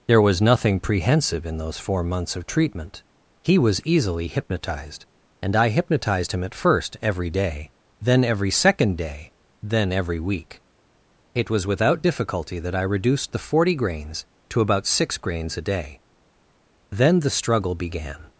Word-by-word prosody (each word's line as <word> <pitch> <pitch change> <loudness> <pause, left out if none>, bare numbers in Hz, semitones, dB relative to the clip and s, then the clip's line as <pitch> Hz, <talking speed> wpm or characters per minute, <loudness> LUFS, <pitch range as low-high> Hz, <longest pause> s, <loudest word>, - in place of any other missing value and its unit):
There 115 -2 +8
was 100 -3 +4
nothing 110 -4 +4
prehensive 105 - +1
in 80 -1 -6
those 80 0 -7
four 95 -3 -2
months 90 0 -3
of 90 -2 -8
treatment. 145 - -2 0.4
He 180 +3 +5
was 110 - +2
easily 100 - +1
hypnotized, 75 -1 -6 0.4
and 100 +3 -2
I 115 +2 +5
hypnotized 110 - 0
him 90 - -3
at 95 - -8
first - - +1
every 90 -5 -2
day, 80 -5 -3 0.3
then 125 +1 +4
every 100 -5 0
second 115 - +4
day, 80 -2 -9 0.3
then 105 -3 0
every 90 -3 -2
week. 90 -1 -6 0.7
It 120 -2 -1
was 105 -4 0
without 150 - +1
difficulty 95 - -2
that 90 +2 -5
I 95 - 0
reduced 100 +8 0
the - - -4
forty 170 +4 +2
grains 85 - -5 0.2
to 115 - +1
about 100 -3 +1
six - - +2
grains 80 -2 -5
a - - -5
day. 80 -5 -5 0.9
Then 150 - +5
the 140 -4 0
struggle 100 -6 +1
began. 85 -5 -9
95 Hz, 160 wpm, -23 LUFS, 85-115 Hz, 0.9 s, There